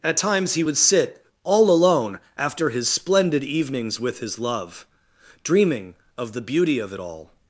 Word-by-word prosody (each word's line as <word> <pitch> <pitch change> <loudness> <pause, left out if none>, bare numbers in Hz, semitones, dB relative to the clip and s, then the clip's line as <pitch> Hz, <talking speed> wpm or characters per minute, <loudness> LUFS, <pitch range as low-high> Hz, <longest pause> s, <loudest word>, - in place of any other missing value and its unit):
At 165 0 -1
times 190 0 +1
he 165 - 0
would 155 -3 -1
sit 475 - +4 0.2
all 205 +1 +4
alone 165 - +3 0.2
after 145 +3 -2
his 120 0 -3
splendid 175 0 +2
evenings 135 -8 -4
with 125 0 -5
his 115 -3 -7
love, 115 -7 -7 0.6
dreaming 150 - +1 0.2
of 120 -3 -8
the 125 - -7
beauty 150 +4 0
of 100 -4 -7
it 100 - -10
all. 80 -3 -14
145 Hz, 170 wpm, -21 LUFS, 115-180 Hz, 0.6 s, sit